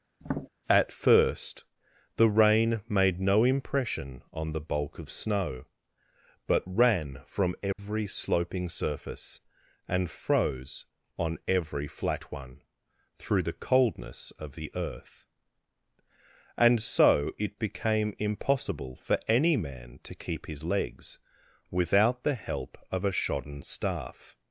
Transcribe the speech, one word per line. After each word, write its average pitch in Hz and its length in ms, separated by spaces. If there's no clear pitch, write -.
At 101 220
first - 720
the 117 120
rain 110 600
made 95 320
no 98 240
impression 123 800
on 80 200
the 78 100
bulk 73 360
of 78 120
snow, 82 560
but 85 200
ran 92 600
from 90 380
every 101 420
sloping 90 640
surface - 720
and 92 220
froze 76 760
on 82 200
every 78 400
flat - 440
one, 65 300
through 98 240
the 82 120
coldness - 800
of 76 240
the 78 200
earth; 73 500
and 120 240
so 85 600
it 104 180
became 107 640
impossible 98 760
for - 220
any 143 280
man 64 480
to - 100
keep - 320
his 76 180
legs 85 540
without 101 500
the 143 140
help 69 420
of 92 120
a 98 80
shodden 71 520
staff. - 720